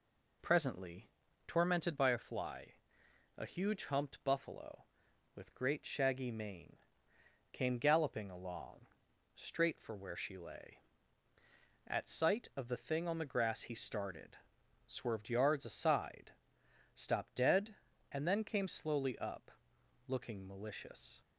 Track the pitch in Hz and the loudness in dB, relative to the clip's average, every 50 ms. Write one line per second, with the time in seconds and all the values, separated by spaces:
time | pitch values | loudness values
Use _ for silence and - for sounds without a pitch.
0 | _ _ _ _ _ _ _ _ - - 175 170 - 131 98 - 95 87 85 92 | _ _ _ _ _ _ _ _ 2 4 4 4 4 2 -2 -4 -8 -8 -8 -12
1 | - _ _ _ _ _ _ _ _ - - 165 175 180 180 170 - 175 151 - | -14 _ _ _ _ _ _ _ _ 0 2 4 4 4 2 2 0 -2 2 4
2 | 139 131 123 117 - - 120 104 87 78 69 67 67 - - _ _ _ _ _ | 4 4 4 2 -2 -4 -4 -2 -2 -2 -4 -8 -12 -14 -20 _ _ _ _ _
3 | - _ _ _ _ _ _ - - - - 170 190 208 214 - - - 143 139 | -20 _ _ _ _ _ _ -8 -8 -6 -4 -2 0 0 0 -2 -2 0 0 0
4 | 147 139 - - _ 135 139 135 - - 98 98 - - - - - _ _ _ | 0 -2 -8 -4 _ 2 2 2 0 -10 -10 -10 -10 -12 -14 -16 -18 _ _ _
5 | _ _ _ _ _ _ _ - - - _ - 127 131 151 160 - - - - | _ _ _ _ _ _ _ -12 -12 -12 _ 0 2 2 2 0 -2 -6 0 2
6 | 135 135 131 131 131 123 113 110 107 104 95 85 - - - - _ _ _ _ | 4 2 4 2 -2 -2 -2 -2 -4 -6 -6 -10 -14 -18 -20 -20 _ _ _ _
7 | _ _ _ _ - - _ _ _ _ - - 131 127 127 120 131 147 151 165 | _ _ _ _ -20 -20 _ _ _ _ -4 0 0 2 2 4 4 6 6 6
8 | 160 143 - 117 101 98 92 90 92 90 87 82 67 60 - - - - _ _ | 4 2 -2 -6 -6 -6 -8 -8 -6 -6 -6 -6 -8 -10 -14 -18 -20 -20 _ _
9 | _ _ _ _ _ _ _ - - - - - 165 165 - - - - 110 101 | _ _ _ _ _ _ _ -14 -14 -10 0 2 2 2 0 -4 -10 -10 -8 -8
10 | 95 92 87 - - - 95 92 85 80 73 - - - - - _ _ _ _ | -6 -6 -6 -6 -6 -6 -8 -8 -8 -8 -10 -10 -12 -14 -18 -20 _ _ _ _
11 | _ _ _ _ _ _ _ - _ - - - - _ _ _ _ - - 117 | _ _ _ _ _ _ _ -20 _ -20 -20 -20 -20 _ _ _ _ -2 -2 -2
12 | - - - - 160 165 202 240 - - _ 143 123 117 127 - - - - 165 | 0 0 0 2 4 4 2 2 -2 -8 _ -6 -4 -4 -4 -6 -2 -2 -2 0
13 | 175 175 165 165 160 139 - 127 117 113 110 - - - 117 - - - - 104 | 0 0 -2 -2 -4 0 2 2 2 2 2 0 -2 -4 -4 -6 -4 -4 -2 -2
14 | 101 98 90 78 50 50 - - - _ _ _ _ _ _ _ _ - - - | -2 -4 -6 -10 -14 -16 -18 -20 -20 _ _ _ _ _ _ _ _ -12 -12 -4
15 | - 123 113 107 107 - 117 120 131 143 156 139 - 113 - - - 160 147 123 | 0 0 0 0 0 0 2 4 4 4 4 2 -2 -2 -2 2 4 4 4 4
16 | - - - - - - - _ _ _ _ _ _ _ _ - - _ _ - | 2 -4 -10 -14 -18 -20 -20 _ _ _ _ _ _ _ _ -20 -20 _ _ -10
17 | - - 120 104 98 _ _ - 123 139 170 196 208 220 208 - _ _ _ _ | 0 0 0 0 0 _ _ 4 6 6 6 4 2 0 -12 -18 _ _ _ _
18 | _ _ - 139 147 170 190 220 208 - - 202 196 175 - - - 156 151 143 | _ _ -4 -2 2 2 2 2 0 0 0 0 0 0 -2 0 0 2 2 2
19 | 135 135 120 - - 110 - - _ - - _ _ _ _ _ _ _ _ _ | 2 0 0 0 -4 -4 -4 -6 _ -20 -20 _ _ _ _ _ _ _ _ _
20 | _ - 131 127 - - 107 98 95 95 98 98 104 107 98 - - - - - | _ -2 -2 -2 -2 -4 -6 -6 -6 -8 -8 -6 -6 -6 -6 -8 -8 -8 -8 -8
21 | - - - - _ _ _ | -8 -8 -8 -10 _ _ _